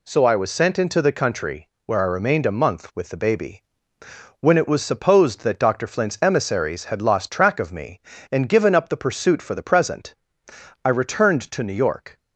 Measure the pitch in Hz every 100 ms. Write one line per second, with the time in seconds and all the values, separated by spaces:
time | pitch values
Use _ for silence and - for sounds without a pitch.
0 | - 151 123 107 95 - 175 185 180 170
1 | 147 139 131 117 76 71 _ _ - 107
2 | 95 92 110 156 117 104 147 90 - -
3 | 87 85 107 104 76 - _ _ _ _
4 | - - - _ 143 165 147 147 - 120
5 | - 196 151 - 117 98 117 107 110 -
6 | 110 - 180 170 - 98 78 87 - 101
7 | 110 98 - - 196 196 87 82 65 98
8 | _ - - 135 127 220 208 175 - 151
9 | 131 - 180 165 - 95 - 180 - -
10 | - _ _ _ - - - _ 131 123
11 | 127 - 214 151 - - 107 98 123 -
12 | - _ _